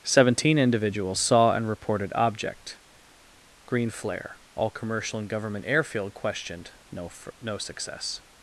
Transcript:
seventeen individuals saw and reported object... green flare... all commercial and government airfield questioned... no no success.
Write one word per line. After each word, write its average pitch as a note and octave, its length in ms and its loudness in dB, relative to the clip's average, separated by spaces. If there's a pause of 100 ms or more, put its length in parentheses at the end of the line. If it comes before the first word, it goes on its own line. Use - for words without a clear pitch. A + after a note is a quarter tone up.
seventeen C#3 540 6
individuals G#2 600 2
saw A#2 340 6
and A2 160 0
reported G#2 480 -2
object... A2+ 640 -2 (880)
green A#2+ 240 2
flare... - 460 -8 (200)
all A2 140 0
commercial A2 500 -4
and G#2 80 -6
government G#2+ 400 -4
airfield A2+ 460 -2
questioned... F2 560 -6 (220)
no F2 180 -8 (320)
no G#2+ 160 -6
success. - 600 -10 (220)